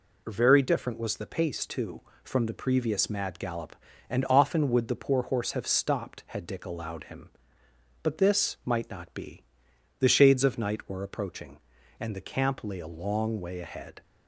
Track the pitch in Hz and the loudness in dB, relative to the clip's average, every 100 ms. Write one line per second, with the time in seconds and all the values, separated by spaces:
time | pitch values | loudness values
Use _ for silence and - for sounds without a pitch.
0 | _ _ - 101 123 143 131 165 - 113 | _ _ -10 4 6 8 6 0 0 -4
1 | 113 - 104 - 165 - - - 107 85 | -6 -6 -6 -2 -2 -2 -6 -4 -4 -6
2 | _ _ - 127 113 107 - 127 117 101 | _ _ -2 0 0 -2 0 2 2 -2
3 | - 104 98 - 92 85 82 - - - | -2 -2 -4 -4 -6 -6 -8 -14 -20 -20
4 | _ 123 - 131 143 160 143 120 113 120 | _ -2 4 4 6 2 4 2 2 -6
5 | - 131 - 127 - 131 - - - 131 | 0 0 0 -2 -2 -6 -2 -2 0 -2
6 | - - - 107 87 95 98 87 82 82 | -2 -14 -10 -10 -6 -8 -6 -6 -6 -8
7 | - 82 82 _ _ _ _ _ _ _ | -10 -16 -16 _ _ _ _ _ _ _
8 | 156 151 190 196 - - - 117 117 92 | -4 2 2 4 -2 -6 -2 -2 -2 -12
9 | 87 - 80 87 _ _ _ _ _ _ | -10 -10 -10 -14 _ _ _ _ _ _
10 | 131 - 139 131 131 120 104 107 - 92 | 2 8 8 8 2 0 -2 -4 -6 -8
11 | 95 - 98 - 73 - _ _ _ _ | -6 -6 -6 -8 -14 -16 _ _ _ _
12 | 117 95 - - 135 135 107 95 78 82 | -6 -6 -6 -2 0 -2 -6 -6 -8 -6
13 | 98 107 110 110 87 90 85 - 73 - | -2 0 0 -2 -4 -6 -8 -10 -12 -16
14 | _ _ | _ _